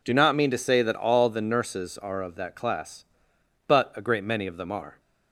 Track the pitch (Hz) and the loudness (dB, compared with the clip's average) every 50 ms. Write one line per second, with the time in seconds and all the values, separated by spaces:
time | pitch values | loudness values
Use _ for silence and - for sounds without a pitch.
0 | _ - 120 135 151 156 139 147 147 139 123 117 - - 127 123 117 110 107 - | _ 2 4 4 4 4 4 2 0 0 0 -2 0 2 4 4 4 2 -2 -2
1 | 104 117 117 123 120 117 107 113 107 110 113 120 110 - - 98 90 87 - - | 0 2 4 4 4 4 2 -2 -2 0 -2 -2 -2 -4 -6 -8 -8 -8 -10 -12
2 | 101 101 95 95 95 90 87 95 92 87 - - - 120 104 80 80 - - - | -10 -8 -6 -6 -6 -8 -8 -10 -10 -10 -10 -6 -4 -4 -4 -4 -8 -12 -18 -20
3 | _ _ _ _ _ _ _ _ _ _ _ _ _ - 151 135 120 - - 113 | _ _ _ _ _ _ _ _ _ _ _ _ _ 4 4 4 4 0 -8 -8
4 | 98 117 117 104 98 107 113 107 98 92 85 85 90 87 104 98 76 73 - _ | -2 -2 -2 -2 0 -2 -2 -2 -2 -6 -6 -8 -8 -6 -6 -8 -8 -12 -18 _
5 | _ _ _ _ _ _ | _ _ _ _ _ _